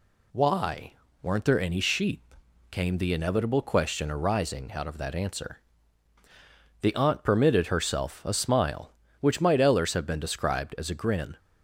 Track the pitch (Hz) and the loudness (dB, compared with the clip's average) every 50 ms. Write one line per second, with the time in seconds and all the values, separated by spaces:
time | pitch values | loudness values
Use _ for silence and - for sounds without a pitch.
0 | _ _ _ _ _ _ - 113 143 143 190 185 - 85 76 78 - - _ _ | _ _ _ _ _ _ 0 2 4 4 4 2 0 -2 -4 -6 -12 -18 _ _
1 | _ _ _ _ - 85 95 107 - - 135 82 92 87 85 92 - - - - | _ _ _ _ -2 -2 -2 2 4 4 4 4 2 0 0 0 0 0 0 0
2 | 202 202 104 - _ _ - - _ _ _ _ _ _ - 98 90 90 92 87 | 0 -2 -2 -4 _ _ -20 -20 _ _ _ _ _ _ -4 -2 0 0 0 0
3 | 95 87 90 80 80 - 92 110 110 117 123 139 - - - 95 78 - - - | 0 0 0 0 0 0 0 0 0 2 0 -2 0 2 2 2 2 2 -4 -4
4 | 78 73 73 73 78 95 107 110 85 - 71 69 67 - - 76 73 78 76 76 | -4 -4 -4 -2 0 0 0 0 -2 -4 -6 -10 -10 -10 -8 -8 -8 -8 -8 -8
5 | 73 67 76 85 98 98 - - - - - - _ _ _ _ _ _ _ _ | -8 -6 -4 -4 -6 -6 -6 -8 -10 -10 -12 -16 _ _ _ _ _ _ _ _
6 | _ _ _ _ _ _ - - - - - _ _ _ _ _ - 107 - - | _ _ _ _ _ _ -20 -20 -20 -20 -20 _ _ _ _ _ -2 0 2 2
7 | 135 151 - - _ - 104 107 131 156 131 92 82 - 92 82 - - - 69 | 0 0 0 0 _ 2 4 4 4 4 4 4 2 2 -2 -2 -2 -2 -2 -4
8 | 67 71 - - - - 104 - - - 127 127 92 73 - - - - _ _ | -4 -6 -8 -8 -6 -4 -4 -2 0 2 2 2 2 0 -2 -8 -14 -18 _ _
9 | _ _ _ _ - 143 135 - 170 180 156 127 131 143 127 92 82 - - 90 | _ _ _ _ 0 0 2 2 2 2 4 6 6 4 4 4 2 0 -2 -2
10 | 76 78 80 78 76 78 - - - 78 67 65 69 - - - 80 - 82 - | -2 -2 -4 -4 -4 -6 -6 -2 -2 0 0 -2 -4 -6 -8 -8 -6 -6 -6 -4
11 | - 113 107 85 76 71 87 - _ _ _ _ | -2 -2 -2 -2 -4 -6 -10 -18 _ _ _ _